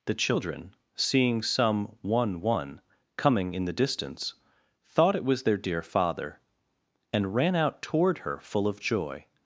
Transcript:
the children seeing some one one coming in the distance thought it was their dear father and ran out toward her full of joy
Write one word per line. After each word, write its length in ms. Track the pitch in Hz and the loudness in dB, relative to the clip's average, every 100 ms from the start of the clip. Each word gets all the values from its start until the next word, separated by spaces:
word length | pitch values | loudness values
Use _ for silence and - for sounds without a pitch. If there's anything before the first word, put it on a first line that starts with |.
the 100 | - | -2
children 580 | 104 - 110 85 71 92 _ _ | -2 0 0 0 -8 -12 _ _
seeing 480 | - - 135 123 117 | -6 0 2 4 2
some 540 | 107 - 117 107 101 - | 0 2 2 2 -2 -6
one 400 | 95 113 117 87 | 0 0 0 0
one 400 | 101 104 69 73 _ _ _ - | 0 0 -2 -12 _ _ _ 0
coming 360 | 147 113 90 | 2 4 0
in 120 | 92 | -2
the 140 | 90 80 | -2 0
distance 540 | 139 - 67 - - - _ _ _ _ | -2 -2 -8 -10 -12 -12 _ _ _ _
thought 320 | _ - 175 | _ 2 2
it 100 | 202 | 2
was 180 | 127 127 | 0 0
their 140 | - 101 | 2 0
dear 260 | 98 82 | 0 -4
father 560 | - 101 87 73 73 - _ _ _ _ _ _ _ | 0 0 0 -2 -8 -10 _ _ _ _ _ _ _
and 220 | 107 98 | -2 0
ran 200 | 110 165 | 0 0
out 280 | 180 151 - | 2 0 -2
toward 360 | - 156 185 165 | -4 0 0 0
her 200 | - 71 | -6 -8
full 280 | - 107 101 | -4 -2 -2
of 120 | 101 | -2
joy 480 | - 110 76 69 - _ | -2 -2 -2 -8 -14 _